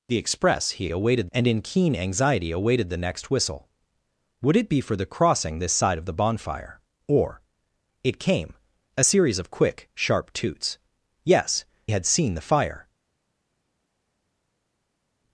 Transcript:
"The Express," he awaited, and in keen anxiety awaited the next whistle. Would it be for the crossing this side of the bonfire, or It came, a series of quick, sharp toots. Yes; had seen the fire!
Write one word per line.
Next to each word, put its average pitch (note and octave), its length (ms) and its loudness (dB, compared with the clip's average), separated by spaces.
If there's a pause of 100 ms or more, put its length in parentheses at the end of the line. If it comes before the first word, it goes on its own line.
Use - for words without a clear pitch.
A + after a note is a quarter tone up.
"The A#2+ 100 0
Express," - 540 0
he F#2+ 180 -8
awaited, G2+ 420 0
and B2 140 0
in A2+ 160 0
keen F3+ 340 0
anxiety F#2+ 540 -2
awaited G2+ 400 0
the F2 80 -4
next F2 320 -6
whistle. A2 380 -2 (720)
Would C#3+ 140 2
it A#3 120 2
be C#3+ 140 2
for A2 140 -4
the F#2+ 100 -4
crossing E2+ 540 0
this F2 120 -2
side F#2 280 2
of E2 60 -10
the F2+ 60 -6
bonfire, G#2 680 -4 (260)
or C3+ 380 2 (580)
It B2+ 160 0
came, C3 380 -2 (420)
a - 60 2
series D#3+ 360 4
of F2+ 140 -8
quick, - 420 0
sharp - 380 0
toots. - 460 -6 (480)
Yes; - 400 2 (220)
had G2+ 160 0
seen C3 300 0
the D#2+ 80 -6
fire! C3 440 0 (2500)